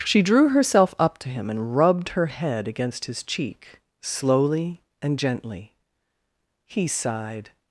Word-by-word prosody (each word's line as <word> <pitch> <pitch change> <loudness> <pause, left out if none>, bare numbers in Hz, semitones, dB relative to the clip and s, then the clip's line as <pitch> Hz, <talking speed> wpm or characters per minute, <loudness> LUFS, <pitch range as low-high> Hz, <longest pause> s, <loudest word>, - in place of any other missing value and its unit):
She 215 - +5
drew 240 +11 +6
herself 260 -9 +5
up 165 0 +2
to 135 - -10
him 115 -5 -7
and 110 +2 -5
rubbed 175 +4 +4
her 175 -3 0
head 135 -8 -5
against 120 +2 -5
his 125 - -8
cheek - - -7 0.2
slowly 155 +6 0 0.2
and 145 0 -1
gently. 115 -6 -5 0.9
He 195 -5 -3
sighed. 110 -5 -5
140 Hz, 140 wpm, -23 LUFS, 115-175 Hz, 0.9 s, drew